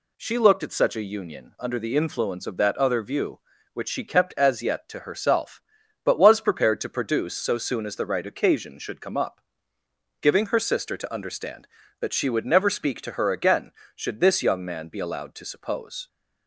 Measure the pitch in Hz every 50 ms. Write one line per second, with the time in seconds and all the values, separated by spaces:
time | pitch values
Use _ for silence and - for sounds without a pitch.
0 | _ _ _ _ - - 226 240 226 208 190 190 160 143 - - 131 107 - 113
1 | 107 98 101 101 92 82 76 67 62 - _ - - 123 120 117 104 113 123 147
2 | 160 156 - 123 113 101 90 92 - 110 95 92 101 104 - - 135 131 123 117
3 | 104 110 139 143 110 78 65 _ _ _ _ _ _ _ _ 120 113 - - 135
4 | 110 - - 180 185 180 - - 139 139 123 104 117 110 85 - _ - - 95
5 | - 101 85 - - 143 131 92 57 - - - _ _ _ _ _ _ _ _
6 | _ 151 123 127 180 208 220 214 - 214 180 - 123 110 110 - - 120 _ 127
7 | 113 - 156 131 95 87 - - - - 120 120 - - 131 113 107 104 - -
8 | 110 90 98 90 87 101 _ - - 196 156 117 90 76 69 71 - - 92 _
9 | - 98 104 139 127 - _ _ _ _ _ _ _ _ _ _ _ _ _ _
10 | _ _ _ _ - 147 147 196 214 196 - 226 - - 135 107 - - 101 -
11 | - - 117 107 95 92 - - - 78 60 57 - _ _ _ _ _ _ _
12 | - 110 - - - 135 117 113 104 123 151 185 190 202 - - - 180 175 -
13 | - - - - 110 101 95 90 - 185 175 98 - - _ - - - _ -
14 | - 123 107 110 165 190 185 - 127 113 95 92 92 90 87 80 80 82 80 101
15 | 90 85 82 73 73 71 _ - 87 - - _ _ - 104 76 - - - -
16 | - _ _ _ _ _ _ _ _